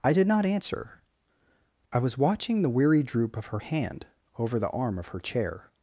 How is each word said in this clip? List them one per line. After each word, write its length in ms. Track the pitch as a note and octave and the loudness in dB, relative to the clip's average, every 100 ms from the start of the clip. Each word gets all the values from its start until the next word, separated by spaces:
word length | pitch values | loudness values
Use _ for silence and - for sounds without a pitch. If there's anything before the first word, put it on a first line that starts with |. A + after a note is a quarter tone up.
I 100 | C3+ | 4
did 140 | E3+ F#3+ | 4 4
not 180 | G#3+ | 4
answer; 560 | G3 G3+ - - - - _ _ _ _ _ _ _ _ _ | 2 0 -2 -6 -8 -16 _ _ _ _ _ _ _ _ _
I 60 | B2 | 0
was 180 | B2+ B2+ | 0 2
watching 440 | D3 G#3 - A3 | 2 2 -2 0
the 80 | D#3 | 2
weary 340 | A#2+ D3 D#3 | 4 4 4
droop 340 | C3+ A#2 A2+ A2 | 2 0 0 -4
of 100 | - | -6
her 120 | G#2 | -8
hand 500 | - D#3+ A#2 - - _ _ - | -4 -4 -4 -6 -16 _ _ -6
over 200 | A#2 A#2+ | -2 -2
the 120 | G2+ | -2
arm 280 | - B2+ F#2 | -2 -4 -4
of 100 | E2+ | -6
her 100 | F#2 | -10
chair. 520 | - B2 F#2 E2+ - _ | -4 -2 -2 -6 -16 _